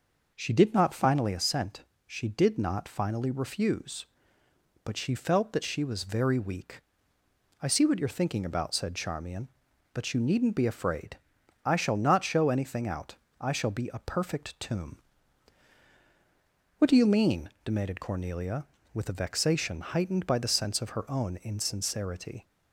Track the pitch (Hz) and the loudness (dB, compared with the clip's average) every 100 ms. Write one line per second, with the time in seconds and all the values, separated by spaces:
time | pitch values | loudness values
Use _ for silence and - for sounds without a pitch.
0 | _ _ _ - - 117 214 220 175 - | _ _ _ -10 0 6 6 6 2 4
1 | 135 143 110 90 - 143 104 - _ _ | 2 4 0 0 -2 -2 -4 -8 _ _
2 | _ - 113 - 202 214 92 95 - - | _ -6 -6 2 2 2 -2 -2 -4 -4
3 | 101 113 131 131 131 - 214 139 - - | -2 0 -2 -2 -4 0 0 0 -6 -14
4 | - _ _ _ _ _ _ _ - - | -14 _ _ _ _ _ _ _ -8 -6
5 | - 123 - 185 214 151 - - 147 104 | -4 -4 2 2 2 -4 -4 -4 -4 -4
6 | - 110 131 127 98 92 - - _ _ | -2 0 2 2 -2 -8 -10 -20 _ _
7 | _ _ _ _ _ _ 143 - 302 226 | _ _ _ _ _ _ -2 2 4 4
8 | 139 - 175 107 90 85 78 - 90 87 | 0 0 0 0 0 -2 -2 -2 -4 -4
9 | - 80 87 92 131 _ _ _ _ - | -6 -6 -6 -8 -10 _ _ _ _ -8
10 | - 127 117 226 240 208 120 - 95 78 | -2 0 2 2 2 2 0 2 -2 -2
11 | - - _ _ _ _ 131 170 - 104 | -8 -18 _ _ _ _ 0 0 2 2
12 | 120 180 - 160 151 127 135 120 117 78 | 4 2 4 2 4 2 -2 -4 -4 -4
13 | - - _ _ 127 147 120 101 120 - | -8 -18 _ _ -4 0 -2 -2 -4 -6
14 | - - 180 147 - - - 104 76 - | -4 -4 -2 -6 -8 -12 -4 -4 -4 -12
15 | _ _ _ _ _ _ _ _ _ _ | _ _ _ _ _ _ _ _ _ _
16 | _ _ _ _ _ _ _ _ 294 254 | _ _ _ _ _ _ _ _ 6 8
17 | 226 202 208 87 78 _ - 107 98 92 | 8 6 4 2 -4 _ -2 -2 -2 -4
18 | - 92 90 87 90 123 - _ _ 113 | -4 -4 -4 -4 -4 -4 -8 _ _ -6
19 | 101 95 90 - 151 160 - 82 - 165 | -4 -4 -4 0 2 2 -2 -6 -4 -2
20 | 185 185 - 123 117 - 107 - 110 113 | 0 -2 0 0 2 0 0 -4 -4 -6
21 | - 135 104 90 110 104 - 101 98 107 | -4 -4 -2 -4 -6 -4 -4 -4 -4 -4
22 | 95 90 - - _ _ _ | -4 -6 -10 -12 _ _ _